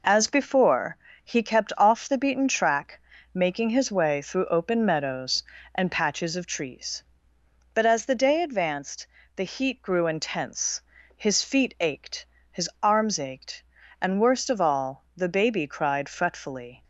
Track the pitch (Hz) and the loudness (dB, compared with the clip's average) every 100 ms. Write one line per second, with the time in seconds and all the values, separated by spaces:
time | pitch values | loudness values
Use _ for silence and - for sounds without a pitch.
0 | - 214 214 277 - 269 202 123 104 - | 6 4 4 0 2 4 6 4 0 -10
1 | - - - 233 220 220 214 - 208 226 | -20 -20 -2 -2 2 0 0 4 4 4
2 | - 269 277 262 269 - 165 143 - - | 0 0 0 0 0 2 0 0 -4 -20
3 | _ - _ 185 180 185 226 240 247 190 | _ -20 _ 0 0 0 0 0 0 2
4 | 156 143 139 185 185 170 170 233 214 156 | 2 0 -2 -2 0 0 0 0 2 2
5 | 139 131 127 - - - - - 185 - | 0 -6 -4 -6 -6 -20 -10 -2 -2 0
6 | 156 - 170 175 175 - 135 - - - | -2 -2 -6 -6 -8 -8 -10 -10 -12 -12
7 | _ _ _ _ _ _ _ - 226 226 | _ _ _ _ _ _ _ 0 2 2
8 | - 240 262 311 339 214 165 143 139 - | 0 0 2 2 0 -2 -2 -4 -8 -16
9 | - _ _ - 190 - 262 240 - 180 | -18 _ _ -8 -8 -2 -4 -4 -2 0
10 | 165 156 - 175 135 - - - _ - | 0 -2 -6 -6 -6 -6 -6 -6 _ -20
11 | _ _ 214 196 - 269 262 - 165 135 | _ _ 0 0 0 0 0 0 -4 -4
12 | - - - _ _ - 175 _ 208 214 | -12 -14 -16 _ _ -8 -8 _ 2 2
13 | 220 175 135 135 - - _ _ - - | 2 -4 -6 -10 -16 -18 _ _ -20 -4
14 | 185 196 233 254 - 220 165 139 131 139 | -2 2 2 2 0 2 2 2 -2 -8
15 | _ - 180 190 226 208 147 - 147 143 | _ -6 -2 2 0 0 -4 -2 -2 -2
16 | 143 - 175 - - 131 120 127 | -4 -2 -4 -4 -12 -12 -14 -20